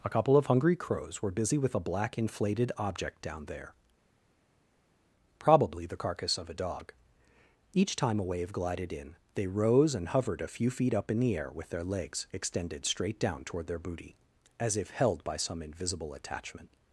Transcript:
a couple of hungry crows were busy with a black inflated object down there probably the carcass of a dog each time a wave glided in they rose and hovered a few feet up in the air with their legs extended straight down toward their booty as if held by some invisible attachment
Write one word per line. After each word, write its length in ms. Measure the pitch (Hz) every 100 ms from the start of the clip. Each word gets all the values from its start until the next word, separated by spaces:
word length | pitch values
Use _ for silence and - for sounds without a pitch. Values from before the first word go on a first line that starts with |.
a 60 | -
couple 300 | 113 123 143
of 100 | 139
hungry 300 | 127 160 175
crows 440 | - 90 - -
were 120 | 104
busy 260 | 92 107 147
with 160 | 135
a 60 | 110
black 360 | 87 90 107 -
inflated 540 | 110 - 104 104 120 -
object 420 | 104 87 - _
down 260 | 85 78 73
there 280 | 73 71 _ _ _ _ _ _ _ _ _ _ _ _ _ _ _ _ _
probably 480 | - 151 98 85 85
the 100 | -
carcass 440 | 98 90 92 -
of 100 | 85
a 60 | 82
dog 360 | 90 76 - _ _ _ _ _ _ _ _
each 240 | 185 196 -
time 240 | 127 107
a 40 |
wave 280 | 90 87 90
glided 400 | 104 87 90 90
in 240 | 78 71 - _ -
they 100 | 95
rose 480 | 98 110 127 156
and 140 | 123 87
hovered 340 | 135 120 80
a 60 | -
few 240 | - 117
feet 220 | - 127
up 180 | 110 -
in 80 | 110
the 180 | 127 87
air 140 | 69
with 180 | 78 -
their 140 | 85
legs 420 | 87 95 76 - -
extended 500 | 95 - 104 87 76
straight 360 | - - 87 85
down 240 | 113 69
toward 240 | - 87 82
their 120 | 85
booty 360 | 90 82 - _ _ _ _ -
as 160 | 117 104
if 140 | 90
held 340 | - 123 80
by 140 | - 78
some 240 | - 85
invisible 540 | 78 80 90 92 80 69
attachment 580 | - 67 - - - _ _